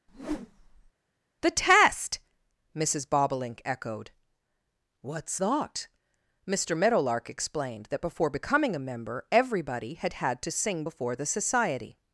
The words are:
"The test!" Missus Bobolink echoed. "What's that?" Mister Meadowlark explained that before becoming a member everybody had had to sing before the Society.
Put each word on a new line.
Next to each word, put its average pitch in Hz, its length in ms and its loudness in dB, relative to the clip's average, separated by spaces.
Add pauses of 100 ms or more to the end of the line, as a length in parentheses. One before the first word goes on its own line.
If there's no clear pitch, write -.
(1400)
"The 339 100 4
test!" - 680 4 (540)
Missus 156 320 -2
Bobolink 135 580 0
echoed. 113 480 -6 (880)
"What's 151 400 -8
that?" 240 500 0 (600)
Mister 185 280 -2
Meadowlark 156 540 2
explained 123 580 -6
that - 140 -4
before 160 300 0
becoming 247 440 0
a 135 120 -6
member 117 440 -8
everybody 160 640 0
had 180 180 -4
had 127 280 -2
to 170 100 -4
sing 170 320 -2
before 123 360 -4
the 143 100 -4
Society. 196 720 -2 (140)